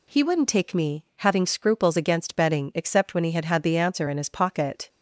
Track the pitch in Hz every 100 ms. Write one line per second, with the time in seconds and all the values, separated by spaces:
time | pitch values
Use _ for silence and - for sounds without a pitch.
0 | _ 285 294 349 269 202 - 180 156 151
1 | _ _ 202 190 185 - 214 220 180 165
2 | 156 170 - - 160 151 139 - - 196
3 | 190 175 165 170 160 170 165 165 175 -
4 | 147 143 143 - 185 - 143 - - _